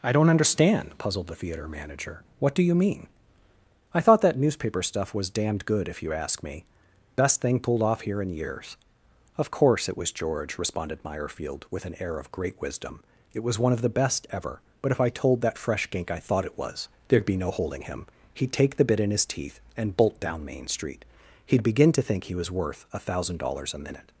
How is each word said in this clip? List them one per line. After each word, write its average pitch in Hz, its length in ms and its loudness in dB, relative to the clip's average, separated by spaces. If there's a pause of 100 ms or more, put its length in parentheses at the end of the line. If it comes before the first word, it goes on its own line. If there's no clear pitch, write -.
"I 123 80 2
don't 151 180 8
understand," 160 680 4
puzzled 98 300 -4
the 82 80 -10
theatre 80 320 -8
manager. 76 560 -12 (160)
"What 139 160 2
do 185 80 4
you 175 100 4
mean? 180 340 2 (880)
I 170 80 2
thought 220 200 8
that 175 160 4
newspaper 131 440 0
stuff - 320 -4
was 98 160 -4
damned 107 360 -2
good, 104 220 0
if 87 140 -10
you 80 100 -4
ask 78 300 -4
me. 76 240 -12 (500)
Best - 260 2
thing 123 180 2
pulled 120 240 2
off 110 180 0
here 101 200 -4
in 95 100 -4
years." 78 460 -8 (600)
"Of 147 140 -2
course 123 360 4
it - 100 -6
was 87 140 -4
George," 76 460 -4
responded 82 460 -6
Meyerfield 73 680 -8
with 90 160 -8
an 85 140 -8
air 85 180 -6
of 67 140 -12
great - 280 -6
wisdom. - 440 -8 (300)
"It 110 100 -6
was 113 160 -2
one 123 140 4
of 117 80 0
the 120 80 0
best 131 420 0
ever, 67 300 -8 (200)
but 131 100 -2
if - 80 -10
I 123 100 4
told 127 320 2
that 117 180 0
fresh - 300 -2
gink 90 200 -6
I 82 100 -6
thought 95 260 0
it - 120 -10
was, - 320 -8 (200)
there'd 113 160 4
be 95 120 0
no 92 140 -2
holding 71 320 -4
him. - 240 -10 (260)
He'd 131 200 -4
take 139 240 2
the 139 80 6
bit 110 140 2
in 104 120 2
his 104 140 0
teeth - 340 -10 (180)
and 107 200 -2
bolt 110 220 4
down 80 240 -6
Main 67 240 -12
street. - 380 -10 (400)
He'd 123 180 4
begin 120 280 6
to - 100 2
think 95 220 -2
he 92 120 -8
was 87 140 -4
worth 87 420 -6
a 104 80 -6
thousand 90 380 -4
dollars 69 360 -6
a 73 60 -10
minute. 71 260 -14 (140)